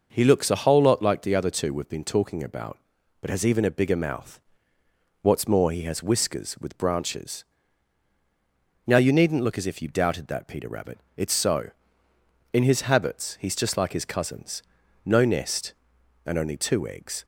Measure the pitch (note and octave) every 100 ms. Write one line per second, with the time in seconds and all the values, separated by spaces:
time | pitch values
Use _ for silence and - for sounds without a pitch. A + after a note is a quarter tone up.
0 | _ - B2 C#3 - G2 - C#3+ C#3 A#2+
1 | G#2 G2 G2 F#2+ F2+ - D#2 C#2+ C#2+ D#2
2 | D2+ G#2 G2+ E2+ C#2+ A#1+ A1 - _ _
3 | _ _ - F#2 A2 A2+ G2+ D#2 F#2+ E2+
4 | D#2+ B1+ - - _ _ _ _ _ _
5 | _ _ G2+ G2+ - G2+ E2+ E2+ E2 D#2+
6 | F2 A#2 - C2 G1+ - D2 - F2+ F2
7 | - - - - - _ _ _ _ _
8 | _ _ _ _ _ _ _ _ - B2
9 | B2+ D3 E3 D3+ A#2+ G#2+ F#2 - D#2 F#2
10 | F2 F2 D2+ C2+ - D2+ A1+ A1 - -
11 | _ - G2 - G#2 D2+ G#1+ _ _ _
12 | _ _ _ _ _ A#2+ B2+ B2+ A#2+ C3
13 | D#2+ - - - G2 - A2+ - F#2 F2+
14 | - - E2 - - - _ _ _ _
15 | F#2 A2+ B2 E2+ - - - _ _ _
16 | _ _ - E2+ D#2 D2 - A2+ A#1 G1+
17 | - -